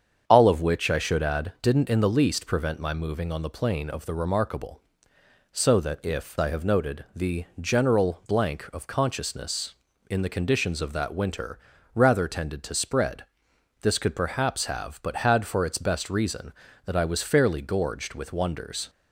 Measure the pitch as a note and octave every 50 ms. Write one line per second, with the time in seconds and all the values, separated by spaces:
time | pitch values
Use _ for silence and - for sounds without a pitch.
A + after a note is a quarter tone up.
0 | _ _ _ _ _ _ A2 B2 A#2 G#2 F2 D#2+ E2+ E2+ E2+ - - - E2 D#2
1 | - - F2 D#2+ D2+ D2+ D2 D2+ D#2 F2+ - _ - A#2+ B2+ C#3+ C#3+ - A#2 A2+
2 | G#2+ G2 G#2+ D3 D3 F#2+ D#2+ - - - F#2+ D#2 D#2 D#2 D#2 D2 D#2 D#2 D#2 D#2+
3 | D#2+ D#2+ D2+ D#2 E2+ E2+ D#2+ D#2+ D#2+ D#2 - - B2+ A#2+ F#2+ D2 D2 D2+ - D#2+
4 | - - E2 D#2+ E2 F2+ F#2+ G#2 G#2+ - - - - - - - _ _ _ _
5 | _ _ _ _ _ _ _ _ _ _ _ - - C#3 B2 G2 D#2 D2+ D2+ -
6 | - E2 D#2+ C#2+ - - - - D#2+ D2 D#2 D#2+ D#2+ G2+ G#2 F#2+ D#2 C#2+ C#2+ C#2+
7 | - _ _ F2+ F#2 F2+ F2 E2+ F2 _ _ - E2+ - A#2+ A#2+ C3 C3 A#2 G#2
8 | F#2+ F2+ F2 - _ - G2+ A2+ A2+ E2 D2+ D#2 - - - E2+ - - - -
9 | C3+ B2+ - - - - - - - - - - - - - _ _ _ _ _
10 | _ _ G2 F#2+ F#2+ F2+ - - F2 F#2 C3 C3+ - F#2+ E2 D#2 D#2 C#2+ D2+ D#2+
11 | D2 - - F2 G2+ F#2+ - - A#1+ - - - _ - _ _ _ _ _ A2
12 | B2 C3 A#2 G2 F2 D#2+ - F#2 D#2+ D2+ D2+ C#2 - - E2+ - - _ - C3+
13 | G#2 - - - - _ _ _ _ _ _ _ _ _ _ _ - G#2+ G2+ -
14 | - G2+ - - F2 E2+ - - C3+ C3 - - - - C2+ A1+ - - - -
15 | - F2 - - - A#2+ A#2 A2+ G2+ - - G2 F2+ D#2 - - D#2+ G2+ F2 -
16 | - - F#2+ G#2 A2 F#2+ - - - C2+ - - - - - _ _ - E2 F2+
17 | E2 E2 E2+ - - - - D3 C3+ G#2+ E2 C#2+ C#2 C2+ G2 G2 F2 C#2 A1+ -
18 | - - - D2+ C#2+ - - F2 F2+ F2 E2 - - - - - - - _ _
19 | _ _